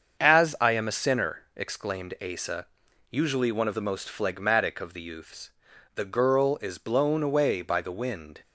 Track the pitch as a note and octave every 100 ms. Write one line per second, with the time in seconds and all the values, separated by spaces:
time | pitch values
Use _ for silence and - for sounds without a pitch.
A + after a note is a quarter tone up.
0 | _ _ C#3+ D#3+ E3 - A#2 A2+ A2 -
1 | D3 B2+ E2 - _ - - - G#2 F#2+
2 | F2+ - F#2 F2 - F2 - _ _ _
3 | _ A#2+ D#3 C3+ A#2+ G#2+ A2 G#2 G2+ G2
4 | - - G2 F#2 G#2 A2 F2+ - E2+ F2
5 | E2+ E2 - - - _ _ - _ -
6 | G2 G#2+ C3 C3+ C#3 C#3+ G2+ F2 - B2
7 | D3 D#3 D3 D3 C#3+ F#2+ F2 F2 F2+ F#2
8 | B2+ F#2 D2+ - _